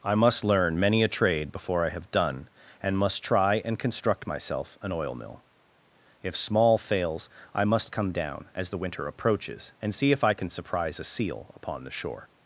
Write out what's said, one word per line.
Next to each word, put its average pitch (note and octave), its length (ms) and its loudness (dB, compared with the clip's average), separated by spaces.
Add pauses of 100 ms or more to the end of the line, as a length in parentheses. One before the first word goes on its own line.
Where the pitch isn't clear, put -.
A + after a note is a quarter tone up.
I G2+ 120 2
must A2+ 280 6
learn F#2 360 4
many G#2 240 4
a G#2+ 40 4
trade D#2+ 440 2
before F2 340 -2
I D#2+ 40 0
have E2+ 200 -8
done, D#2 400 -2 (320)
and G2 160 0
must G2 260 0
try G2+ 400 2
and A2+ 140 -2
construct - 480 -2
myself D2 560 -6
an G2 100 -6
oil D#2 220 -2
mill. A1+ 300 -12 (800)
If F#2+ 120 -4
small A2+ 440 4
fails, F2 500 -2 (240)
I G2+ 120 2
must G#2+ 260 2
come G2+ 200 -2
down, D2+ 440 -6
as F#2 160 -4
the F#2+ 80 -6
winter F2 260 -6
approaches, - 720 -2
and G#2 140 -4
see C#3 180 2
if C3+ 120 2
I G#2+ 100 4
can F#2+ 160 -4
surprise E2+ 500 -4
a D#2+ 40 -8
seal D#2 520 -4
upon C#2 280 -8
the B1+ 80 -12
shore." - 400 -8 (140)